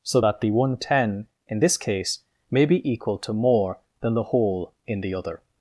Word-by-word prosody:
So 125 +3 +3
that 105 -3 +2
the 110 - +1
one 130 +3 +2
ten 110 -6 0 0.2
in 110 -1 -4
this 165 +4 +5
case 100 - -2 0.3
may 135 +4 +6
be 175 0 +2
equal 110 -4 -2
to 110 - -6
more 110 -4 +2 0.2
than 115 0 0
the 115 0 +1
whole 100 -8 0
in 105 -4 -4
the 95 -1 -4
other." 95 -1 -7
110 Hz, 205 wpm, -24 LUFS, 100-125 Hz, 0.3 s, may